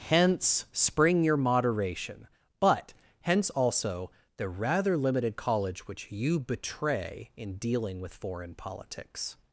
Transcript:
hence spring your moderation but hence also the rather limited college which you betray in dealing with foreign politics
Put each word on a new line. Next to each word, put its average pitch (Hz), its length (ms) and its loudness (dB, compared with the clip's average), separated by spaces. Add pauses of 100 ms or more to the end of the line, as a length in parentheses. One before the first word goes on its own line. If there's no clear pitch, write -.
hence 175 640 4
spring 165 520 4
your 156 140 4
moderation 117 880 0 (320)
but 185 340 2 (280)
hence 190 300 0
also 104 580 0 (280)
the 101 120 -2
rather 160 480 0
limited 131 380 0
college 98 520 -2
which - 240 -12
you 135 280 0
betray 117 1000 -4
in 98 200 -8
dealing 110 440 -2
with 90 120 -10
foreign 87 440 -8
politics - 840 -12 (160)